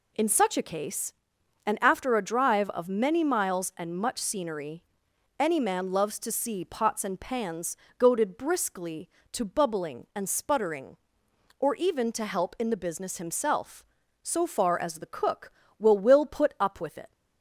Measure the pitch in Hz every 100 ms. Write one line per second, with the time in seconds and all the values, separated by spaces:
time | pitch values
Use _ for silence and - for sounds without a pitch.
0 | _ - 220 - 427 - - 160 147 -
1 | - _ _ _ _ _ - 220 254 311
2 | 269 220 190 233 269 208 196 - 170 196
3 | 269 330 302 233 190 185 185 - 170 175
4 | 226 - - 202 170 151 147 165 _ _
5 | _ _ _ _ 302 339 220 185 185 190
6 | 208 - 233 - 240 202 165 - 220 -
7 | 202 185 - 254 196 165 175 - _ _
8 | 247 240 214 175 269 359 - - 170 160
9 | 175 _ _ - 214 302 285 208 170 120
10 | - 208 190 - - 277 185 147 107 -
11 | _ _ _ _ _ _ 277 - 349 294
12 | 233 226 208 190 185 - 233 214 175 160
13 | 185 - 170 - 302 262 - - _ _
14 | _ _ - 339 339 - 180 170 175 160
15 | - - 415 - - _ _ _ 214 202
16 | 208 277 302 - 294 - 196 - 151 -
17 | 107 _ _ _